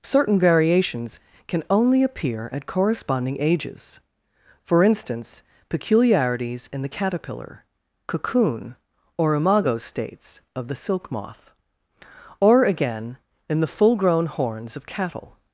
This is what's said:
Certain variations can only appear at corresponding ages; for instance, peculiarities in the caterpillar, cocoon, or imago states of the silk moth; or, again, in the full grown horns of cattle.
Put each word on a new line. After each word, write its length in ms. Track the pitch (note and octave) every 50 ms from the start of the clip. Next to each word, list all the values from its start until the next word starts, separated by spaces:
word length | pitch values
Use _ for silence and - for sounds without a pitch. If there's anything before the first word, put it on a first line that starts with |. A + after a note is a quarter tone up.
| -
Certain 360 | - - C4+ - - G#3 F#3+
variations 800 | F3+ F3 E3+ D#3+ D#3+ D#3+ E3+ F#3 F#3 - - A#2 A#2+ C3 - - _ _ _ - _
can 160 | - - E3 - _
only 320 | G3 G#3 A#3+ B3+ C4 C4
appear 480 | C4 C4 - - - C3 A2+ A2 A2+ -
at 140 | - C#3 -
corresponding 760 | - - F#3 F#3+ G#3+ A3+ - - - C3 B2+ B2 C3 C#3 -
ages; 600 | D3 D#3 F3 D#3+ - - - - - - - - _ _ _ _ _ _ _ _ _ _ _ _ _
for 200 | - F3 E3+ F#3
instance, 600 | G#3+ A3 G#3 - - A#2 A#2 A#2 - - - _ _ _ _ _ _
peculiarities 960 | - D3 - - G#3+ A3+ B3 B3 G#3+ D#3 B2+ B2 B2 A#2+ B2 A#2+ B2 B2 - - -
in 80 | C3+
the 80 | C3+
caterpillar, 800 | C#3 - - G3+ F#3+ F#3+ E3 - - A#2 A#2+ - - - - _ _ _ _ _ _ _ _ _
cocoon, 720 | - - - - - - B3 A3+ D#3+ A#2+ A2 - A#2 C3 _ _ _ _ _ _ _ _
or 180 | - E3 D3+ D3+
imago 400 | D3 D#3 F3+ G3+ G#3+ F#3 C#3 A#2
states 640 | A#2 - - - - A2 - - _ - - - - _ _ _
of 140 | C3 A#2+ A#2+
the 60 | C#3
silk 360 | - - - F#3+ F3+ - -
moth; 400 | B2+ G#2+ G2+ - A#2 _ _ _ _ _ _ _ _ _ _ _ _ _ - - - - - - - _
or, 240 | G3 G#3 A#3+ B3+ B3
again, 540 | G3+ F3+ - D3+ B2 A2+ A2 A2 A#2+ B2+ - _ _ _ _ _ -
in 100 | D#3 D#3
the 80 | D#3+
full 300 | D3+ - - G#3 A3 B3
grown 300 | G3+ F#3+ F3+ E3+ E3 E3+
horns 500 | D3+ - - C3+ A#2 A2 A2 A#2 A#2 -
of 80 | C#3+ -
cattle. 500 | - - - F#3+ F3 - - - - - _ _ _